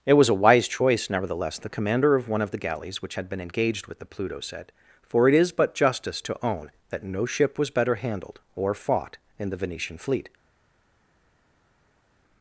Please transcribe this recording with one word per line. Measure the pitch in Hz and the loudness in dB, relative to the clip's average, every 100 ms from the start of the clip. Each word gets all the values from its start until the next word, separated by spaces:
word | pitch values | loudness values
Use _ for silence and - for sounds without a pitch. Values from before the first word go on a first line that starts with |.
"It | - | 6
was | 147 117 | 6 6
a | 98 | 6
wise | 107 123 - | 6 6 4
choice | - 131 113 - | 0 2 2 0
nevertheless," | 98 92 85 85 - | -4 -2 -4 -4 -6
the | - | -10
commander | - 104 120 147 | -4 0 2 4
of | 139 117 | 2 0
one | 107 | -2
of | 104 | -2
the | 107 | -4
galleys | 92 78 85 95 | -6 -6 -8 -10
which | 92 | -8
had | - 92 | -8 -6
been | 95 | -8
engaged | 87 113 113 104 - | -6 -2 0 -2 -10
with | - | -14
the | |
Pluto | - - 92 71 | -14 -8 -8 -6
said, | - 85 85 _ _ _ | -10 -12 -16 _ _ _
"for | _ 120 127 | _ 4 6
it | |
is | 151 175 | 6 2
but | - 135 | 2 0
justice | - 139 123 - - | 2 0 2 -8 -8
to | - - | -8 -4
own | 120 92 76 _ _ | -4 -4 -8 _ _
that | - | -8
no | 98 92 120 | -6 -4 -4
ship | - 139 - | 0 0 0
was | 143 | -2
better | - 120 113 | 0 0 -2
handled, | 123 101 - - _ | -4 -6 -8 -18 _
or | - 98 | -4 -2
fought, | 104 - 113 67 - _ _ | -2 -2 -2 -2 -18 _ _
in | 101 | -8
the | 92 | -4
Venetian | 95 82 - 82 | -6 -6 -10 -8
fleet. | - 127 - _ _ _ _ _ _ _ _ _ _ _ _ _ _ _ _ _ _ _ _ _ | -4 -4 -6 _ _ _ _ _ _ _ _ _ _ _ _ _ _ _ _ _ _ _ _ _